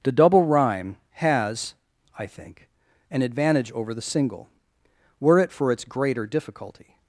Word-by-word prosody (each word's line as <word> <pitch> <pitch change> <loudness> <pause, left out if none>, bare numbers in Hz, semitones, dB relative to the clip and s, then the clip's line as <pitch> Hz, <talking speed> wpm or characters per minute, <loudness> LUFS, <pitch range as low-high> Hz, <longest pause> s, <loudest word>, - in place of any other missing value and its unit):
The 135 - 0
double 175 +7 +7
rhyme 115 - 0 0.2
has, 115 -8 -1 0.4
I - - -8
think, - - -21 0.4
an 130 - -1
advantage 130 -1 0
over 115 0 -7
the 115 - -11
single, 135 -1 -3 0.7
were 165 +6 +6
it 185 - 0
for 135 -3 -1
its 120 - -5
greater 130 -4 -3
difficulty. 155 +8 -9
130 Hz, 145 wpm, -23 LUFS, 115-155 Hz, 0.7 s, double